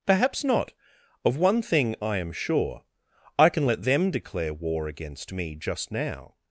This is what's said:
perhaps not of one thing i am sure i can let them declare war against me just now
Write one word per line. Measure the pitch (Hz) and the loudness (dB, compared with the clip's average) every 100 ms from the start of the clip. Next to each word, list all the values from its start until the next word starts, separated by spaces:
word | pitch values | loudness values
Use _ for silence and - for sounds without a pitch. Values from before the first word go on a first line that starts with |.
perhaps | - 190 254 - | 2 2 2 0
not | 277 214 - _ _ _ _ _ | 0 0 0 _ _ _ _ _
of | 117 135 | 0 4
one | 180 226 | 2 2
thing | 220 160 120 110 | 2 2 2 -2
i | 110 101 | -2 -2
am | 85 | -4
sure | 80 - 160 76 60 _ _ _ _ - - | -6 0 0 0 -4 _ _ _ _ -6 4
i | 165 | 4
can | 165 135 | 4 0
let | 110 | 0
them | 117 143 190 | 2 2 2
declare | 120 - 92 80 | -2 -4 -4 -4
war | 78 82 80 78 | -4 -4 -2 -4
against | 76 78 71 - | -6 -10 -10 -8
me | 92 82 | -6 -6
just | 78 98 85 - | -6 -6 -6 -6
now | 110 143 69 65 _ _ | -4 -4 -6 -12 _ _